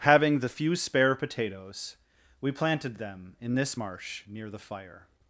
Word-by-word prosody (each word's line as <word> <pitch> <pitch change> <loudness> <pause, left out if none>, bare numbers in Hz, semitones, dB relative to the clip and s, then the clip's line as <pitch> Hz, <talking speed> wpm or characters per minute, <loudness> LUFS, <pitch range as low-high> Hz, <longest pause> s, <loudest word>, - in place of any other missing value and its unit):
Having 150 0 +8
the 125 -1 -2
few 155 +7 0
spare 135 -6 +4
potatoes, 110 -9 -6 0.5
we 135 +1 0
planted 145 -5 -1
them 95 -4 -12
in 120 +1 -2
this 135 -1 +1
marsh 100 -6 -8
near 110 +1 -11
the 110 +1 -12
fire. 95 -4 -14
125 Hz, 160 wpm, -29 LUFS, 105-145 Hz, 0.5 s, Having